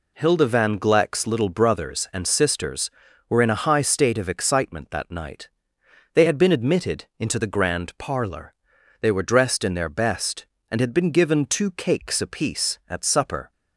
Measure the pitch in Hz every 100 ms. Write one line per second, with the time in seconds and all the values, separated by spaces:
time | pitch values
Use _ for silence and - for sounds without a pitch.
0 | _ - 156 175 131 117 110 104 107 107
1 | - - 110 113 101 87 113 92 71 69
2 | - 92 90 - 147 - 76 67 - _
3 | _ _ _ 120 117 107 160 147 131 -
4 | 135 110 90 87 - 135 - 80 67 80
5 | - 85 76 - - _ _ _ _ _
6 | _ - 165 139 185 151 120 175 - 78
7 | - _ 113 117 104 101 92 87 85 -
8 | - 131 107 78 - _ _ _ _ _
9 | 110 95 90 123 127 - 101 87 82 80
10 | 113 90 - - _ _ _ 113 123 127
11 | 175 147 160 151 139 - 202 - - 151
12 | - - 90 - 139 73 - - _ 87
13 | - 147 139 71 - _ _